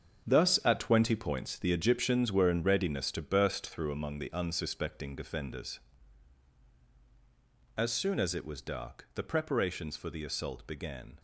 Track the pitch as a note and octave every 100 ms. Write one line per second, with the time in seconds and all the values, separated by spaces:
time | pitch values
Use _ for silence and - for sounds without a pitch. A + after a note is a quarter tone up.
0 | _ - - C3+ F3+ - B2 A2 - A2+
1 | A2+ A2 E2+ C2+ - - F2+ F2 G2 A#2+
2 | - B2 A#2+ G2 F2+ F2 F2 G2 E2+ C#2
3 | - - D#2 G2 G2+ - - - D#2 D2
4 | D2 D2 C#2 F2 E2+ - D#2+ - D#2 -
5 | C#2 C#2 D2 D#2 C#2 B1 A1+ - _ -
6 | - - - _ _ _ - _ _ _
7 | _ - _ _ _ _ _ - A#2 -
8 | G3 F3 F2+ F2 - C#2+ - C2+ A#1+ -
9 | - - - D#3+ D3+ B2+ F#2 - D#2 -
10 | E2+ D#2 D2 - D2 B1 - D2+ E2 C2
11 | A1 C2